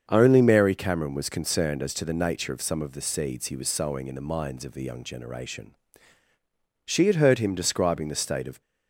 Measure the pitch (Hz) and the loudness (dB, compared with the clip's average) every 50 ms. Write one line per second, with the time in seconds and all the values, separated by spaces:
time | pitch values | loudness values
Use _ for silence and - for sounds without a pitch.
0 | _ - - 110 117 131 131 131 123 117 110 107 101 98 95 - - 98 90 82 | _ 2 6 6 8 8 8 8 8 8 6 6 6 4 2 0 -2 -2 -2 -2
1 | 78 71 69 71 71 - - - 80 - - - 85 78 73 67 67 69 - - | -2 -4 -4 -6 -6 -4 -6 -6 -4 -2 0 0 0 0 -2 -4 -6 -6 -6 -6
2 | - 78 82 85 87 85 76 - - - 67 64 - - 85 78 76 69 65 71 | -6 -4 -2 -2 0 -2 -2 -4 -6 -8 -8 -6 -4 -4 -4 -4 -4 -6 -8 -8
3 | - - - 87 76 67 64 60 - - 67 65 65 - - - 80 76 71 67 | -8 -6 -4 -4 -4 -4 -6 -8 -8 -10 -8 -6 -6 -6 -4 -4 -4 -4 -4 -6
4 | 65 67 65 67 69 76 80 80 76 71 65 64 65 65 60 67 65 64 60 62 | -8 -8 -10 -8 -6 -6 -4 -4 -4 -6 -8 -10 -12 -12 -10 -8 -8 -8 -8 -10
5 | 60 - 64 62 60 60 62 62 64 62 - - 53 55 _ _ _ _ _ _ | -12 -12 -12 -12 -12 -12 -10 -10 -10 -12 -12 -14 -16 -20 _ _ _ _ _ _
6 | _ _ _ _ _ _ _ _ _ _ _ _ _ _ _ _ _ - - - | _ _ _ _ _ _ _ _ _ _ _ _ _ _ _ _ _ -4 2 2
7 | 170 208 196 160 151 135 127 117 113 101 92 90 85 - - - 92 87 82 76 | 4 4 4 6 6 6 6 6 2 -2 -2 -2 -2 -2 0 2 0 0 0 -2
8 | 78 76 73 - - - 78 67 64 65 67 _ _ _ _ _ _ | -4 -6 -4 -6 -4 -4 -4 -6 -6 -8 -12 _ _ _ _ _ _